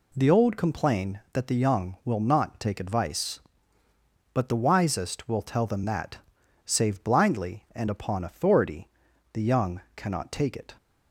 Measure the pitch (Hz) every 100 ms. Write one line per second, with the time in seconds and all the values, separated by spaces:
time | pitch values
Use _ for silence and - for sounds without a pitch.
0 | _ 131 135 190 240 - 170 - 147 104
1 | 98 98 _ 131 127 123 131 117 90 95
2 | - 110 110 147 110 - 110 95 92 113
3 | 85 - - - _ _ _ _ _ _
4 | _ _ _ - 123 117 123 185 165 107
5 | 90 - - 113 - 123 113 101 98 101
6 | 82 - _ _ _ _ - - 110 98
7 | - 131 208 117 90 101 _ - 110 101
8 | - 98 92 - 185 180 98 76 - _
9 | _ _ _ 113 107 127 95 90 - -
10 | 107 90 - - 143 - - - _ _
11 | _